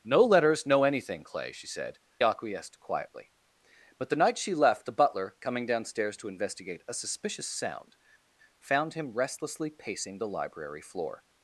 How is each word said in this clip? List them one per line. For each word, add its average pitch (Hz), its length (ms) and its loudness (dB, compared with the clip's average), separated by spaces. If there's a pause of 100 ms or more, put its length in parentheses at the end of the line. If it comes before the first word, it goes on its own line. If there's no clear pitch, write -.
"No 139 200 6
letters, 160 420 6
no 139 180 6
anything, 120 400 0
Clay," 64 280 -8
she - 160 -16
said, - 320 -8 (220)
acquiesced 107 580 0
quietly. - 540 -8 (640)
But 131 120 -6
the 151 60 0
night 202 220 4
she - 160 -4
left, 143 320 4
the 127 60 -6
butler, 104 500 2
coming 123 240 -2
downstairs 113 520 -2
to 117 100 -12
investigate 92 600 -6
a 120 60 -10
suspicious - 540 -8
sound, - 500 -8 (640)
found 151 340 0
him 151 200 -8
restlessly 143 560 -4
pacing 98 480 -10
the 107 120 -4
library 76 520 -8
floor. 78 440 -8 (180)